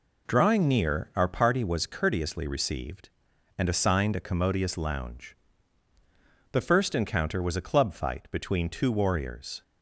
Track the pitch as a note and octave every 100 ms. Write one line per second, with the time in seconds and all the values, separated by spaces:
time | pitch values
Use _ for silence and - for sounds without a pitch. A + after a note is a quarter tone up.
0 | _ _ - A#2+ F#3 A3 D3+ B2+ D#2+ D2
1 | - - F2+ - A#2+ B2+ G2+ E2+ - -
2 | F#3+ G#2+ D2+ - D2 C#2 - C2+ B1 -
3 | - _ _ _ _ - F2+ F2 G#2 F#2
4 | G#2 F#2+ - F2 F#2 F#2+ F#2 - D#2 C#2
5 | B1 A#1 - _ _ _ _ _ _ _
6 | _ _ _ _ _ B2+ - F3+ F#3+ C3+
7 | G2+ F#2 D#2 F#2 F2+ F2+ - D3 A#2 -
8 | C#2 B1+ - E2+ - F#2 E2+ - C3 G#2+
9 | G2 F2 C2 A#1+ - - _ _